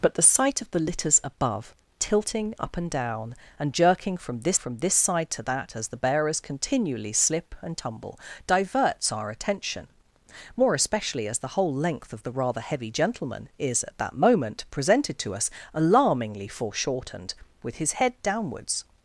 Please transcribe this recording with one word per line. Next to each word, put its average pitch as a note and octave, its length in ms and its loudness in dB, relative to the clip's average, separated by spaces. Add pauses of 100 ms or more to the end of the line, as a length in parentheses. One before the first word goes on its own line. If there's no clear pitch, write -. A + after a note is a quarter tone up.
But - 140 2
the E3+ 80 2
sight - 380 4
of - 100 -12
the F3 80 2
litters D#3+ 440 2
above, A2+ 500 -2 (260)
tilting G#3+ 600 0
up - 160 -6
and E3+ 140 -2
down, A#2 460 -4 (240)
and D3 120 0
jerking F3+ 460 4
from B2 220 -8
this E3+ 180 0
from B2 220 -2
this F3 180 0
side E3+ 380 2
to - 120 -6
that, C3 320 -4
as A2+ 120 -6
the - 80 -8
bearers D3+ 440 2
continually C3+ 720 -2
slip - 500 0
and E3 140 -8
tumble, - 440 -8 (260)
diverts F#3+ 680 2
our G#2+ 200 -6
attention; - 560 -4 (680)
more A#3 200 4
especially C3 520 -2
as - 120 -4
the - 180 -4
whole F3+ 160 2
length D3+ 400 -2
of A2 80 -12
the B2 100 -6
rather B2+ 300 0
heavy B2 300 -6
gentleman C3 580 -2 (100)
is, B2+ 260 0
at - 120 -14
that - 180 -4
moment, E3 560 4
presented F#3+ 500 2
to G2+ 140 -4
us - 140 -4 (240)
alarmingly D#3 760 4
foreshortened, A2 840 -6 (300)
with A#2+ 140 -6
his D#3 160 -2
head B3+ 200 2 (100)
downwards. G3+ 600 -4 (200)